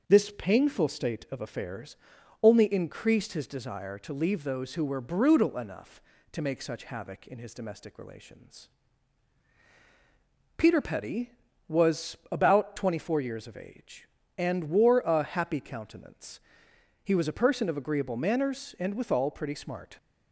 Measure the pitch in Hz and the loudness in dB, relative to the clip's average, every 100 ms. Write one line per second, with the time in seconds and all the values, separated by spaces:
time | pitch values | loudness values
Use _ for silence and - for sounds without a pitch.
0 | _ 196 - - 175 226 285 - 151 - | _ 6 6 -6 2 4 4 2 -2 0
1 | 127 113 - 120 110 - 92 98 139 - | -4 -4 -10 -10 -8 -6 -8 -8 -14 -20
2 | _ - _ _ 220 233 214 196 165 - | _ -20 _ _ 6 8 4 2 -2 -2
3 | 226 226 - 165 135 135 113 98 95 101 | 2 2 0 -8 -6 -8 -8 -8 -8 -10
4 | - 139 165 202 143 131 131 165 147 135 | -8 -4 -2 -2 -4 -6 -6 -4 -4 -4
5 | 120 175 277 320 170 123 110 90 - - | -4 2 4 4 2 -2 -8 -12 -18 -20
6 | _ _ _ - 147 131 - 120 - 120 | _ _ _ -6 -4 -4 -8 -10 -8 -10
7 | 98 95 - 123 117 - 110 98 104 - | -10 -14 -14 -14 -12 -12 -12 -12 -16 -16
8 | 101 101 - 101 - - - _ _ _ | -16 -16 -20 -20 -20 -20 -20 _ _ _
9 | _ _ _ _ _ _ _ _ _ _ | _ _ _ _ _ _ _ _ _ _
10 | _ _ _ _ _ - 330 339 - 143 | _ _ _ _ _ 2 4 4 0 -6
11 | 104 202 240 _ _ _ - 160 165 156 | -4 -6 -8 _ _ _ -2 4 4 2
12 | - - - 151 170 202 - - 190 165 | -8 -14 -10 0 4 4 2 -2 -2 -2
13 | - 156 123 113 117 101 90 - _ - | -2 -2 -2 -8 -10 -16 -16 -20 _ -20
14 | _ _ _ - 175 180 151 185 233 247 | _ _ _ -4 -2 0 0 4 6 6
15 | - 160 143 185 165 147 - 120 107 92 | 4 0 0 -4 -2 -4 -6 -12 -12 -16
16 | - - - - _ _ _ _ _ _ | -18 -20 -20 -20 _ _ _ _ _ _
17 | - 190 151 - 247 - 190 147 135 147 | 0 0 0 2 2 2 -2 -2 -2 -2
18 | 127 117 165 247 277 262 - - 185 202 | -2 -2 0 0 -2 -4 -12 -6 -4 -4
19 | 247 127 139 - 143 147 - 110 82 - | -2 0 0 -4 -8 -6 -10 -12 -14 -20
20 | _ _ _ | _ _ _